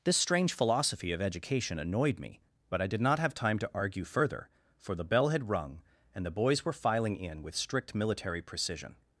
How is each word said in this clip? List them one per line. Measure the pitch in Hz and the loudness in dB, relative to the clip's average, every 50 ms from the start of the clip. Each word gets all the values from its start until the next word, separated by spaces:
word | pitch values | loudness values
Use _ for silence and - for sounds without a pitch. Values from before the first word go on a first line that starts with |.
| _ | _
This | 175 180 | 4 4
strange | - - - 180 175 185 170 - | 4 4 4 4 4 4 2 2
philosophy | - 123 113 113 131 147 - - - - 87 | 2 4 4 4 4 2 0 -2 -2 -2 -2
of | 85 82 | 0 0
education | 98 98 87 87 - - 135 127 107 - 87 | 0 -2 -2 -4 -4 -2 -2 -2 0 -2 -4
annoyed | 78 76 85 92 113 143 151 120 | -4 -2 0 0 2 2 2 0
me, | - 69 52 - - _ _ _ _ _ _ | -2 -8 -14 -14 -18 _ _ _ _ _ _
but | 92 90 | -2 0
I | 92 | 0
did | 95 110 107 | 0 0 2
not | 120 135 147 156 | 2 2 2 2
have | 165 156 - | 0 -2 -2
time | - 123 107 110 104 | 0 0 0 2 2
to | - - | -2 -4
argue | - 101 101 101 98 95 87 | -2 -2 -4 -2 -2 -4 -8
further | - - 123 151 - - - - _ _ _ _ _ _ _ | -2 0 0 2 2 0 -6 -10 _ _ _ _ _ _ _
for | - - 95 | -6 -6 -4
the | 85 85 | -4 0
bell | 87 113 123 135 151 | 2 4 4 4 4
had | 156 156 123 | 2 0 0
rung | 104 104 87 76 69 69 82 - _ _ _ _ _ _ | 0 -2 -2 -2 -6 -12 -16 -18 _ _ _ _ _ _
and | 98 90 | -6 -6
the | 85 | -4
boys | 82 104 113 131 147 143 - | 0 2 4 4 4 2 0
were | 170 151 | -4 -6
filing | - - 120 110 117 113 107 101 | 0 0 2 2 4 2 0 -2
in | - 92 85 78 78 76 | -2 -4 -8 -8 -8 -10
with | 80 - | -6 -6
strict | - - - - 131 - - - | -6 -4 -2 -2 -2 -2 -2 -2
military | 104 107 110 107 - - 92 85 85 | 0 2 2 0 -2 -2 -4 -4 -6
precision. | 82 - - 82 - - 85 76 71 - - _ _ _ _ _ | -6 -8 -6 -6 -4 -4 -4 -8 -10 -14 -16 _ _ _ _ _